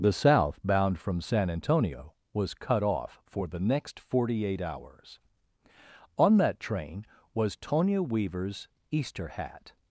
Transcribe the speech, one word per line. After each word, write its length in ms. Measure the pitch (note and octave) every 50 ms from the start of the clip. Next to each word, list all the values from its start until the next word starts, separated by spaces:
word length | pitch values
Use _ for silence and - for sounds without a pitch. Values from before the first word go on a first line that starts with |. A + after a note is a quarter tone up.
The 100 | - G#2
south 480 | F#2+ - - C#3+ D3 B2+ D2+ D2+ - - -
bound 340 | F#2+ G2 G2 G2 F#2+ F#2
from 240 | E2 - G#2 F2+ F2
San 300 | - - A#2+ A2 G2 F2+
Antonio 600 | E2+ E2+ - - D#3 D#3+ A#2+ E2 C#2 - D2 - _ _ _ _ _
was 220 | G#2 G2 F2 -
cut 260 | _ - - B2 G#2+
off 380 | G2+ G#2 F#2 C2+ A#1 - - - _
for 180 | _ - G2+ F#2
the 140 | D#2+ E2 E2+
next 400 | F#2 G#2+ C3 D3 _ - - -
forty 460 | - _ - B2+ A#2+ A#2 A#2+ A2 G#2+
eight 140 | G2 F#2+ F2+
hours. 600 | F2+ E2 D2+ C2 B1 C2 C2+ - _ - - _ _ _ _ _ _ _ _ _ _ _ _ - - - - - - _ _
On 200 | - D3+ G3+ A3
that 220 | G3+ E3+ A2+ F#2 _
train 460 | - - A2+ F#2 D2+ D2 E2 G2+ G#2+ _ - _ _ _ _
was 200 | A2+ A2 G#2 -
Tonia 460 | _ - - D3 D#3 F3 G3 G3+ G3
Weaver's 680 | F#3 C3 A2+ A2 G#2 F2+ F2 F2+ F#2 G2 G2 - - _ _ _ _ _
Easter 380 | - D#3 C3+ - _ - F2
hat. 460 | D#2 - - E2 C#2 - - _ - _ _ _ _